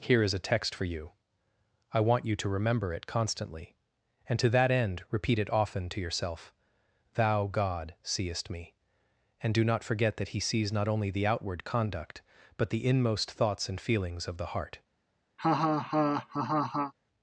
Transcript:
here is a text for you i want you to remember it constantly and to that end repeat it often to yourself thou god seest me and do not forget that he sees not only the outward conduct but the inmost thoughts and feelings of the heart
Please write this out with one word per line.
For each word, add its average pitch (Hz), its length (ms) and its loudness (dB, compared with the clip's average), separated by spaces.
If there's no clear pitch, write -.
here 120 220 6
is 98 100 2
a 95 60 -2
text - 340 0
for - 120 -4
you 80 260 -6
i 113 60 4
want 117 260 4
you 110 120 0
to - 120 -4
remember 104 420 0
it 82 140 -6
constantly 101 720 -4
and 120 120 0
to 123 100 4
that 127 220 6
end 107 400 0
repeat 113 260 2
it 104 140 0
often 104 380 0
to 98 120 -6
yourself 85 500 -6
thou 107 380 2
god 90 500 -2
seest - 480 -4
me 85 240 -10
and 110 120 2
do 113 100 6
not 113 200 2
forget 110 340 0
that 101 120 -4
he 110 100 -4
sees 107 320 0
not 104 160 0
only 107 240 0
the 101 160 0
outward 101 360 -2
conduct 101 600 -4
but 113 140 0
the 113 120 -2
inmost 123 460 2
thoughts - 400 0
and 95 100 -4
feelings 90 480 -2
of 87 100 -8
the 87 200 -4
heart 80 220 -6